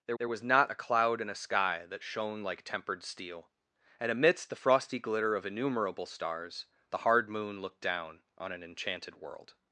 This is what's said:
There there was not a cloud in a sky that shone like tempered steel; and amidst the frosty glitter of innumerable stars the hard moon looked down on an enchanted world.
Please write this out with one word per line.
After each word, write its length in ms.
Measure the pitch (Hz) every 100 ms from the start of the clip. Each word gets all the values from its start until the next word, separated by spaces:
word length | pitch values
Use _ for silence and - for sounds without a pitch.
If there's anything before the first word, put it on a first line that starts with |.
| -
There 100 | 120
there 100 | 120
was 140 | 113
not 280 | 120 131 143
a 40 |
cloud 460 | 110 - 117 117 117
in 80 | 104
a 60 |
sky 520 | 98 - 104 95 85 87
that 140 | 98
shone 400 | - 110 107 107
like 200 | 98 90
tempered 400 | - 101 98 92
steel; 480 | - - 87 85 - _ _ _ _ _
and 120 | 117
amidst 400 | 117 151 175 -
the 60 | -
frosty 420 | 131 131 - 123
glitter 360 | 120 110 110
of 120 | 104 98
innumerable 600 | 104 139 120 101 90 90
stars 600 | - 82 82 87 - - _ _
the 80 | 92
hard 320 | 117 117 107
moon 300 | 107 104 101
looked 200 | 95 _
down 400 | 95 87 80 80 _ _
on 160 | 92
an 100 | 90
enchanted 540 | 85 87 - 90 - -
world. 380 | 73 - - _ _